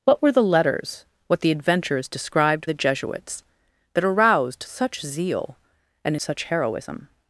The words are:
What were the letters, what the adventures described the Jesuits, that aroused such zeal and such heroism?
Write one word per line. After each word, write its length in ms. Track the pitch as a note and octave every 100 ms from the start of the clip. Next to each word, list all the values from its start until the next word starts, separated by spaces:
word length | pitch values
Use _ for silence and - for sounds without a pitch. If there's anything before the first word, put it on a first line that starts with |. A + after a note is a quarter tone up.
What 180 | - -
were 100 | D4
the 100 | C4
letters, 640 | G#3 E3 D3+ - - - _ _ _
what 140 | F3
the 100 | E3
adventures 560 | D#3 C#3+ F3 - C3+ -
described 600 | - - D#3+ D3+ D#3
the 100 | D#3+
Jesuits, 680 | D#3 C3+ C3+ - - - - _ _ _ _ _
that 100 | -
aroused 600 | F#3+ F#3+ A3+ F3+ B2+ -
such 380 | - - B3+ -
zeal 560 | D3 C#3+ F3+ A2 - - _ _ _ _
and 120 | - D3+
such 260 | - -
heroism? 640 | - E3+ A#2+ - - - - _